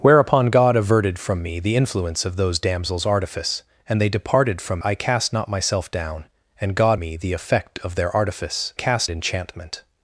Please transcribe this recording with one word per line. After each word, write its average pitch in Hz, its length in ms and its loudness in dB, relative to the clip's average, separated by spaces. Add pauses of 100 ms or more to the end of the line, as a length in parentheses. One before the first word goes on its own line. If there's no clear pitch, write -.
whereupon 139 460 6
God 123 280 6
averted 104 420 2
from 92 240 -2
me 85 180 -6
the 104 160 -2
influence 95 500 -2
of 90 100 -4
those 92 240 0
damsels' 90 460 -2
artifice, - 580 -2 (260)
and 107 100 2
they 104 100 4
departed 110 520 2
from 87 240 -4
I 101 100 0
cast - 380 -2
not 110 160 -4
myself 98 420 -2
down, 80 340 -6 (360)
and 98 140 -2
God 110 260 4
me 82 180 -8
the 90 160 -4
effect - 480 -2
of 87 160 -6
their 87 180 -2
artifice 92 600 -4
cast - 380 -2
enchantment. 85 760 -8 (180)